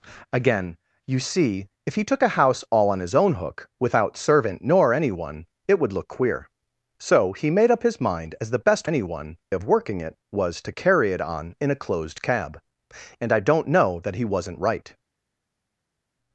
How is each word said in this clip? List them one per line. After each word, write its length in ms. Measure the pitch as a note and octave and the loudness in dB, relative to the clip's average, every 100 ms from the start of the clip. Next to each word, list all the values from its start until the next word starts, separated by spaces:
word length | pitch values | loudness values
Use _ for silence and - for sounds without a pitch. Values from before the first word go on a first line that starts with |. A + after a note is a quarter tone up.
| - - - | -20 -20 -4
Again, 440 | B2 B2 G#2+ F2+ E2+ _ _ | 0 2 0 -4 -12 _ _
you 140 | - C3 | -4 -4
see, 480 | - F#3+ C3+ F#2+ G2+ _ | -2 0 0 0 -8 _
if 80 | - | -6
he 100 | - | -4
took 200 | - C4+ | -2 2
a 100 | A#3 | 2
house 300 | E3 C3+ B2+ - | 4 2 2 0
all 180 | A2 G2+ | 2 2
on 120 | F#2+ | 0
his 120 | F2 | 0
own 220 | B2 G3+ | 2 2
hook, 340 | A2 D#2+ - - _ | 0 -6 -10 -20 _
without 380 | B2 B2 G2+ - | 0 2 0 -2
servant 460 | - D3+ A2 F2+ | 2 2 2 -4
nor 320 | A2+ F#3 C#3 | 2 4 4
anyone, 500 | B2+ D3 F2 D#2 D#2 E2 _ - | 2 0 -2 -6 -10 -16 _ 0
it 100 | F#3+ | 2
would 160 | B2 | 2
look 140 | F#2 - | -2 -6
queer. 420 | - B2+ C#2 - _ _ _ _ _ | -2 0 0 -8 _ _ _ _ _
So 340 | - D#3 F#2+ | 2 4 4
he 180 | G2 D3+ | 0 0
made 180 | F3+ A#3 | 4 4
up 140 | A#3 | 4
his 180 | A#3+ - | 0 0
mind 320 | A#2 E2+ D#2+ - | -2 -2 -8 -10
as 80 | A2 | -4
the 160 | A#2+ | 0
best 240 | - - - | 2 0 0
anyone 500 | D#3+ F2+ D#2+ D2+ D#2+ _ | -2 -2 -8 -10 -16 _
of 140 | F#2 | -6
working 360 | G#2 G#3+ - F#2+ | 0 0 0 -6
it 160 | D#2+ - _ | -8 -12 _
was 320 | G2+ F2+ E2+ | -2 -2 -4
to 100 | - | -12
carry 400 | - F3+ F#3 G#2+ | -2 0 2 0
it 80 | F2 | -2
on 340 | D#2+ D#2+ E2 - | -4 -6 -10 -6
in 80 | C#3+ | -4
a 80 | C#3 | -4
closed 460 | - F2+ D#2+ - | -4 -4 -4 -8
cab, 400 | - A#2+ D2+ - _ _ _ - - _ | -4 -4 -4 -12 _ _ _ -20 -20 _
and 100 | A#2 | 0
I 100 | A2+ | 2
don't 280 | G#2 D#3+ - | 4 0 2
know 320 | F3 A2 F2 | 2 2 -2
that 140 | G2+ | -6
he 100 | F#2+ | -6
wasn't 340 | A2+ F#2+ F2+ E2+ | -2 -2 -4 -4
right. 360 | G2+ G#2+ - _ _ _ _ _ _ _ _ _ _ _ _ _ _ | -2 -2 -10 _ _ _ _ _ _ _ _ _ _ _ _ _ _